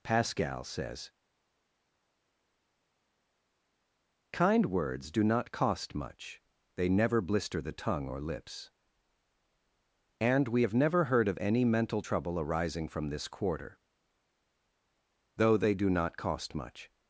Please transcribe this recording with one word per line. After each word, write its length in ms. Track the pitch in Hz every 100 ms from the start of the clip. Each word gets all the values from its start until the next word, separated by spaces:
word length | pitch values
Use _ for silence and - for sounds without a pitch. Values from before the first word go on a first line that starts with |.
Pascal 600 | - 113 117 - 76 64
says: 480 | 64 - 62 62 - _ _ _ _ _ _ _ _ _ _ _ _ _ _ _ _ _ _ _ _ _ _ _ _ _ _ _ _ _ _ _ _
"Kind 340 | - 180 226 117
words 440 | 90 71 65 73
do 120 | 110
not 280 | 107 117 -
cost 420 | - 127 92 -
much. 480 | - 65 - - - _ _ _
They 140 | - 90
never 320 | 95 113 117
blister 400 | 85 101 - 87
the 100 | 73
tongue 360 | - - 80 67
or 120 | 67
lips. 500 | 76 64 - - - _ _ _ _ _ _ _ _ _ _ _ _ _ _ _
And 280 | 117 131 123
we 160 | 120
have 120 | 117
never 320 | 117 156 175 147
heard 220 | 127 101
of 100 | 90
any 240 | 101 117
mental 380 | 123 113 113 107
trouble 400 | - 95 76 87
arising 480 | 76 82 85 82 78
from 220 | 80 76
this 180 | 73 -
quarter. 500 | - 98 76 69 - _ _ _ _ _ _ _ _ _ _ _ _ _ _ _ -
Though 200 | 110 110
they 160 | 107
do 160 | 98 98
not 280 | 87 85 -
cost 380 | 95 76 -
much. 340 | 78 62 - - _